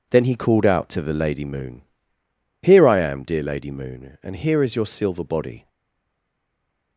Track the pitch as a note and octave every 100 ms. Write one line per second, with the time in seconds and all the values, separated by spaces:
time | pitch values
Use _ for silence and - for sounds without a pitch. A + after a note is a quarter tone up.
0 | _ B2 B2 A#2+ - A2 G2+ F2 - F#2
1 | D2+ D#2 D#2 C#2+ C#2+ C#2 C2 B1 _ _
2 | _ _ _ _ _ _ - G3 C#3+ G2
3 | D#2 C#2 C2 D#2+ D2 C#2+ C#2 C#2 C2 B1+
4 | C2+ C#2 - F#2 D#3 D#3 C3 A2+ G#2+ -
5 | G2+ F2 E2 D#2+ C2 A1+ _ _ _ _
6 | _ _ _ _ _ _ _ _ _